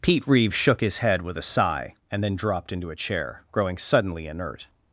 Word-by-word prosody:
Pete 175 -2 +2
Reeve 120 -8 +4
shook - - +4
his - - +2
head 90 - +2
with 90 0 -9
a 80 - -7
sigh - - +1 0.2
and 100 +1 -3
then 100 -2 -1
dropped 100 -2 -4
into 90 -2 -7
a 80 - -12
chair, - - -5
growing 95 -4 -2
suddenly 85 -4 +2
inert. 85 +3 -10
95 Hz, 205 wpm, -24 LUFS, 85-105 Hz, 0.2 s, Reeve